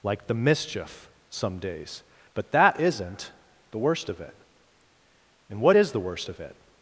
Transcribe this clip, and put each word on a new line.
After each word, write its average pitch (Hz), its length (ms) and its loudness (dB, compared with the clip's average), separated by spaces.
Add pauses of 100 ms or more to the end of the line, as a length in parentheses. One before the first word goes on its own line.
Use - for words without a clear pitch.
"Like 101 240 -2
the 123 60 -2
mischief, 117 760 -2 (200)
some 92 300 -6
days. 85 440 -10 (300)
But - 180 -6
that 165 300 6
isn't 107 520 -2 (400)
the 110 80 -6
worst 147 300 0
of 87 120 -8
it." - 140 -14 (1120)
"And 104 120 -8
what 180 160 8
is 208 160 6
the 113 80 -2
worst 92 280 -6
of 87 120 -12
it?" 76 160 -14 (260)